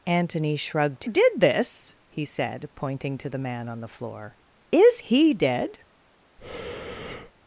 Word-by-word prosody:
Antony 170 -3 -1
shrugged 145 -2 -2
did 425 - +4
this," - - +2
he 150 -2 -8
said, 150 +1 -4
pointing 135 -1 -7
to 145 - -9
the 135 - -8
man 120 -2 -8
on 115 0 -11
the 115 - -12
floor. 110 -2 -14 0.4
"Is 460 - +7
he 300 - +3
dead?" 420 - -2
150 Hz, 130 wpm, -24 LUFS, -, 0.4 s, Is